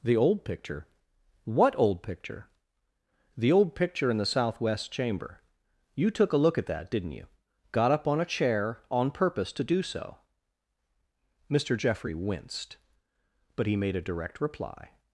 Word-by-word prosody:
"The 120 0 +4
old 200 - +4
picture? - - -8 0.6
What 260 +1 +4
old 95 -4 +3
picture?" - - -11 0.9
"The 120 +6 +3
old 190 -2 +5
picture 180 -7 0
in 115 - +2
the 100 -2 +1
southwest 115 -3 -1
chamber. 115 - -4 0.5
You 210 - +2
took 210 -5 +2
a 145 - +4
look 165 +2 +4
at - - -2
that, - - -6
didn't - - -3
you? - - -14 0.4
Got 120 +4 +4
up 150 0 +1
on 145 +1 +3
a 170 +1 -1
chair 115 0 0
on 125 +2 +1
purpose 180 +2 0
to - - -3
do 180 +2 +1
so?" - - -8 1.3
Mister 145 -3 +2
Jeffrey 110 -8 -1
winced. 95 +3 -6 0.8
But - - 0
he 105 0 +1
made 100 -1 -1
a 90 - -2
direct 85 0 -7
reply. 150 +1 -6
125 Hz, 160 wpm, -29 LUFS, 105-165 Hz, 1.3 s, old